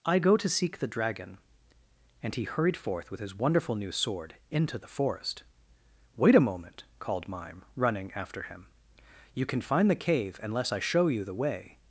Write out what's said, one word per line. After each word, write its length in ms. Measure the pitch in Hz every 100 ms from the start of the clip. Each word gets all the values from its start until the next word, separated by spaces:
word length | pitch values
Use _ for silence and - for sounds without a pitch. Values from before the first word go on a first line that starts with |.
I 120 | - 185
go 180 | 175
to 140 | 214 185
seek 300 | - 170 -
the 80 | 120
dragon!" 500 | 113 113 107 95 98 _ _ _ _ _ _ _ _
And 100 | 113
he 100 | 123
hurried 340 | 107 - 170 170
forth 340 | 113 87 -
with 80 | 98
his 160 | 101
wonderful 400 | 95 131 165 160
new 160 | 110 98
sword 440 | - - 92 80 - _
into 280 | 151 165 110
the 80 | -
forest. 560 | - 139 87 - - - _ _ _ _ _ _
"Wait 200 | - 151
a 40 | 208
moment!" 460 | 117 90 85 - - _
called 280 | - 95 85
Mime, 360 | 92 85 85 -
running 360 | - 123 104 95
after 300 | 104 92 98
him; 240 | - 90 90 _ _ - - - -
"you 120 | -
can 160 | 131 127
find 280 | - 147 208
the 60 |
cave 440 | 175 - 151 98 -
unless 300 | 107 117 123
I 80 | -
show 280 | - 170 180
you 160 | 117
the 120 | 98
way." 420 | 95 143 92 95 - -